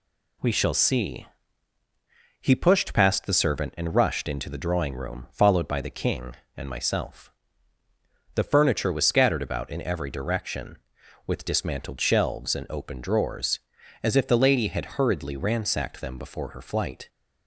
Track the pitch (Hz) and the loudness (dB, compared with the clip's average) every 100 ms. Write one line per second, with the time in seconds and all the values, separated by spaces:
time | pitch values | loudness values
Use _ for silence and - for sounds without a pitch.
0 | _ _ _ _ 123 - 90 73 - 127 | _ _ _ _ 0 2 2 2 2 2
1 | 85 62 - _ _ _ _ _ _ _ | 0 -6 -14 _ _ _ _ _ _ _
2 | _ _ _ _ - 127 170 190 - - | _ _ _ _ 2 4 6 4 2 4
3 | 98 - - - 80 73 73 - 85 101 | 4 2 -2 0 0 0 -4 -4 0 2
4 | 92 - - 71 - 69 85 87 76 65 | 2 0 -4 -4 -6 -4 0 0 0 -4
5 | 62 60 57 - 104 92 76 71 67 - | -6 -8 -12 4 6 6 2 -2 -4 -2
6 | 127 73 62 - _ - 69 60 - 92 | -2 -2 -8 -14 _ -10 -8 -4 -2 -2
7 | 62 - - _ _ _ _ _ _ _ | -4 -12 -20 _ _ _ _ _ _ _
8 | _ _ _ - 101 147 147 107 95 78 | _ _ _ -4 2 4 4 2 0 0
9 | - 135 127 78 69 58 65 82 - 87 | 2 4 2 2 -2 -4 -4 -6 -4 -4
10 | 71 71 71 90 - - 57 - _ _ | -4 -4 -2 -2 -2 -8 -10 -16 _ _
11 | - - - 87 - 76 85 69 - 69 | -20 -14 -4 -4 0 -2 -2 -4 -6 -4
12 | - 110 78 57 58 - - 76 - 65 | 2 2 2 -2 -4 -6 -4 -6 -6 -8
13 | 76 107 69 52 - - _ _ - - | 0 0 0 -4 -6 -6 _ _ -20 -4
14 | 113 120 - 117 135 135 104 90 85 - | 2 2 4 4 4 4 0 -2 -6 0
15 | 131 85 71 69 95 117 101 - 64 - | 0 0 -2 -4 -2 -2 -2 -2 -4 -6
16 | 65 64 - - 69 65 - 107 85 64 | -8 -8 -8 -6 -8 -8 -4 -2 -2 -6
17 | - _ _ _ | -18 _ _ _